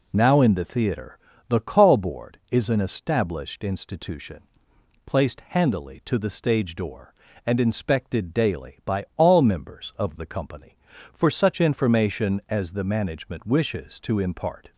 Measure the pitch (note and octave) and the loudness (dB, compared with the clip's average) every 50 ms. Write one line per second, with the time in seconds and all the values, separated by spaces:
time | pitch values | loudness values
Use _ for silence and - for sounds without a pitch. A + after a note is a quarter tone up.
0 | _ _ - G2+ A2+ B2+ C#3+ D3 C3 A2+ F#2+ F2 F2 - - B2 A2+ G2+ E2 - | _ _ 0 2 4 6 6 6 6 6 4 2 -2 -4 -2 -2 -2 -2 -2 -4
1 | - - - _ _ _ _ _ _ _ - A2+ - - - G3+ G#3 F#3 C#3+ A2 | -10 -16 -18 _ _ _ _ _ _ _ -2 -2 -2 2 6 6 8 8 6 4
2 | F2+ F2+ C#2 A#1+ A#1+ - - _ _ _ B2 B2 G#2+ G#2+ A2+ G#2+ G2 F#2 - - | 2 -6 -8 -8 -14 -18 -20 _ _ _ -2 -2 0 0 0 0 0 -2 -6 -8
3 | _ - D#3 C3 G2+ E2 E2+ D#2 D2 - - _ - G2 F#2+ - - - G2+ D#2+ | _ -2 -2 -2 0 -2 -4 -6 -8 -10 -10 _ -6 -6 -6 -6 -8 -12 -12 -10
4 | - - E2 D2 - - D2 - _ _ _ _ _ _ _ _ _ _ _ _ | -8 -10 -10 -10 -12 -16 -18 -18 _ _ _ _ _ _ _ _ _ _ _ _
5 | _ - - C3+ C3+ B2+ - - _ _ - F3+ F3 C#3+ G2+ D#2+ C#2+ C#2 C2+ - | _ -2 0 2 2 2 -2 -8 _ _ 0 2 2 2 0 -2 -8 -12 -18 -18
6 | _ - C3 A2 G2 G#2 - - - B2+ A2+ A2 G2+ E2+ E2 G2 F#2 D#2 - - | _ -4 -2 -2 -2 -4 -6 -4 -2 0 0 0 0 -4 -6 -8 -8 -8 -8 -14
7 | - - _ _ _ _ - - _ A#2 A#2+ A#2+ B2 A#2 G#2+ - - - C#3 C3 | -20 -20 _ _ _ _ -20 -8 _ -2 0 2 2 0 0 -2 -2 0 0 0
8 | _ _ - A#2 F#2+ E2 D#2+ A2+ A2+ G#2 F2+ C#2 C2 - - _ _ - F#2+ G2+ | _ _ -4 -4 -4 -2 -2 0 0 0 0 -2 -10 -16 -20 _ _ -4 -4 -4
9 | - _ _ - D#3+ F3 F#3 F3 C#3 A2+ F#2+ D#2 C#2+ - F2 - - - _ - | -6 _ _ 2 4 6 6 6 4 4 2 0 -6 -12 -18 -16 -16 -16 _ -4
10 | G2+ F2 D2+ E2 E2 - - F#2+ D#2 - - C#2+ - - _ _ _ _ - - | -4 -4 -4 -10 -12 -8 -8 -8 -8 -8 -14 -18 -18 -20 _ _ _ _ -20 -20
11 | - - _ _ - D#3 - - - F#3 - - E3+ D#3 C#3 - C#3 A#2+ A#2 A2+ | -20 -20 _ _ 0 0 2 2 0 0 2 2 0 0 2 2 2 2 4 4
12 | A2 G#2 - - A2+ G2 G2 G2 _ _ G#2+ G#2+ F#2+ E2 F2 G2+ F#2+ F#2+ G#2 A2 | 2 0 0 -2 -2 -2 -2 -4 _ _ -4 -4 -4 -4 -6 -6 -4 -2 -2 -2
13 | G#2 F2+ D#2+ E2 - _ F2 D#2 - G#2 B2+ D#3+ D#3 - - F2+ D#2 - - - | -2 -4 -6 -10 -12 _ -12 -12 -4 0 0 0 0 -2 -6 -10 -12 -14 -20 -12
14 | - - A2 G2+ F#2+ F2+ E2+ - - F2 - - _ - _ | -4 -2 0 0 0 -2 -4 -4 -6 -8 -8 -10 _ -20 _